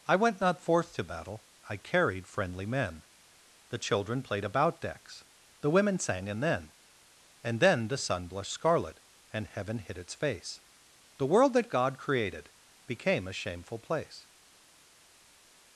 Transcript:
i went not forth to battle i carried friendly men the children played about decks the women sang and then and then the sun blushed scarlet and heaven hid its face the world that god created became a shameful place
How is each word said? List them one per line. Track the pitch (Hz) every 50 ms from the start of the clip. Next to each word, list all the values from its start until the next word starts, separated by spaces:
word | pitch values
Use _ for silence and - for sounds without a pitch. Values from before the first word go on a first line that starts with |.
| _
i | - 160
went | 185 226 233 202 185
not | 196 180 170 -
forth | - - 165 170 165 - -
to | - 101
battle | 80 85 82 82 92 104 110 - _ _ _ - -
i | 113
carried | 104 - - - 180 175 123 92 92 92
friendly | - - - 98 90 90 90 95
men | 104 123 139 123 90 80 78 - - - - - - - - - - - - _ -
the | -
children | 117 - - 120 101 101 107 120 135 131
played | - 104 101 95
about | - - 135 147 170 165 -
decks | - 92 76 - - - - - - - - - - _ _ _
the | - 147
women | 160 190 208 208 190 175
sang | - - 101 92 95
and | 104 101 107
then | 135 165 143 90 80 78 - _ - - - - - _ _ - - - _ - -
and | 120 117 113
then | 165 190 175 123 113
the | 107 139 -
sun | - - 95 90 90
blushed | 87 92 98 98 -
scarlet | - - - 160 170 147 92 80 - - - - - - - -
and | - 110 104
heaven | - - 107 98 92 113
hid | 117 95 - 92 87
its | 90 - -
face | - - 147 107 85 - - - - - - - - - - _ _ - - - -
the | 139
world | 131 170 226 269 285 233
that | 254 - -
god | - 127 123 135 135 -
created | - - 139 123 110 95 85 80 - - - - - - - - -
became | - 123 - - 190 185 127 95
a | 92 98
shameful | - - 104 87 87 87 - 117
place | 110 - - 165 147 95 - - - - - - - - - - - - - - - - - - - - - - - - - - - _ - - - - - _